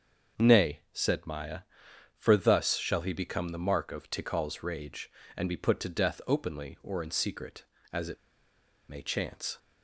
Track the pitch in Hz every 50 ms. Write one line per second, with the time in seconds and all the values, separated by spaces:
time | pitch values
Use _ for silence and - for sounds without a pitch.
0 | _ _ _ _ _ _ _ - 113 120 120 107 87 76 76 - _ _ _ -
1 | - - 90 82 - 80 76 78 76 78 78 82 - _ _ - - - - -
2 | - _ _ _ - - 107 101 90 113 104 85 80 - - - - - 101 85
3 | 82 95 87 80 87 - - - 87 85 85 85 90 98 98 85 - - 76 76
4 | - - - - 78 - - 85 78 76 - - - 85 85 73 76 73 - -
5 | - - _ - - - - - 90 87 90 - - - 104 - - 95 85 -
6 | 95 87 - - - - 139 147 - - 76 73 73 69 82 _ - 107 98 87
7 | 82 82 - - - 104 - - - - _ - - _ _ _ _ _ - 87
8 | 87 87 - _ _ _ _ _ _ _ _ _ _ _ _ _ _ - 71 73
9 | - - - 110 90 - - - - - - - _ _ _ _